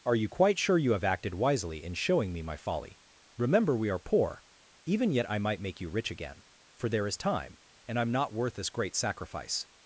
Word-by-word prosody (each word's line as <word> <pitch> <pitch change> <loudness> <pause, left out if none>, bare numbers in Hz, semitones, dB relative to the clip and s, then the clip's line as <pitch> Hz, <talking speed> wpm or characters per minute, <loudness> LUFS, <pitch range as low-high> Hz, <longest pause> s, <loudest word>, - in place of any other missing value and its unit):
"Are 120 -1 +3
you 110 -2 +1
quite 190 +2 +5
sure 185 -2 +5
you 130 -7 +4
have 105 - -2
acted 95 0 0
wisely 90 - 0
in 85 +2 -8
showing 105 - +2
me 85 - -6
my 80 -2 -7
folly? 80 - -6 0.4
Remember 145 - +4
we 110 -2 0
are 95 -2 -1
poor. - - +1 0.4
Even 215 +5 +2
yet 120 -4 +1
I 105 0 -1
might 105 0 -1
make 95 -1 -8
you 90 - -6
rich 110 +6 -2
again, - - -10 0.3
for 120 - -3
there 110 -2 +1
is 105 - -1
time, - - -3 0.3
and 120 0 -3
I'm 115 0 +1
not 130 -2 0
worth 120 +1 -2
this - - -3
great - - -4
sacrifice." - - -2
110 Hz, 220 wpm, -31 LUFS, 95-130 Hz, 0.4 s, quite